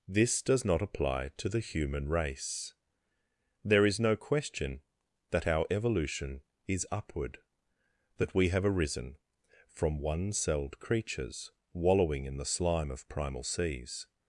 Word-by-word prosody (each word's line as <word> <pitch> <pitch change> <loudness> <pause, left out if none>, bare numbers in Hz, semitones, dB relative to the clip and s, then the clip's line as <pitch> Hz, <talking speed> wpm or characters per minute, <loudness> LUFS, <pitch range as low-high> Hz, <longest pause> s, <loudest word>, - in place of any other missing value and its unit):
"This 110 +5 +4
does 130 -2 +3
not 85 -5 +3
apply 65 -9 -1
to - - -3
the 115 - 0
human 75 -9 -3
race. 75 -5 -2 0.9
There 105 -1 +7
is 100 0 +3
no 110 -1 +5
question 75 - -2 0.5
that - - 0
our 80 -1 +3
evolution 80 - -1 0.2
is 95 -1 -1
upward, 105 +1 -6 0.8
that - - -1
we 95 -1 +6
have 95 +2 +1
arisen 75 -8 0 0.5
from 75 -1 -1
one 80 +7 -2
celled 75 -9 -1
creatures 115 -1 -3 0.2
wallowing 85 -5 +4
in 70 0 -8
the 70 - -6
slime 85 -4 +1
of 65 - -10
primal 70 -4 -5
seas. 75 -9 -3
85 Hz, 135 wpm, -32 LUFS, 70-100 Hz, 0.9 s, There